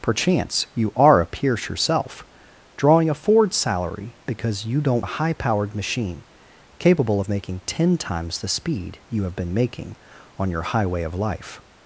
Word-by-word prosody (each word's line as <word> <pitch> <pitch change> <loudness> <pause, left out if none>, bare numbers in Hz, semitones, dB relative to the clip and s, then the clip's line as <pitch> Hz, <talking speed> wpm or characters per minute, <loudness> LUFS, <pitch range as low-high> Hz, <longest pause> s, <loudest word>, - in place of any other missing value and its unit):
Perchance 140 - +2
you 110 -4 -1
are 145 +4 +8
a - - -2
Pierce 130 - -2
yourself, - - 0 0.5
drawing 160 +3 +5
a - - +1
Ford 210 +7 +3
salary 100 +6 -1
because 115 -3 -4
you 130 +7 -1
don't 125 -5 0
a - - -7
high 160 +1 -2
powered 105 -7 -2
machine 105 -2 -4 0.5
capable 140 - +3
of 100 +2 -4
making 95 -2 -5
ten 170 +1 +1
times 85 - -5
the - - -8
speed - - -2
you 105 -3 -3
have 90 -1 -6
been 90 -1 -6
making 120 +2 -3 0.4
on 95 -1 -2
your 80 -1 -4
highway 90 -5 -1
of 80 +2 -7
life. 105 +3 -6
110 Hz, 165 wpm, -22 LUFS, 95-145 Hz, 0.5 s, are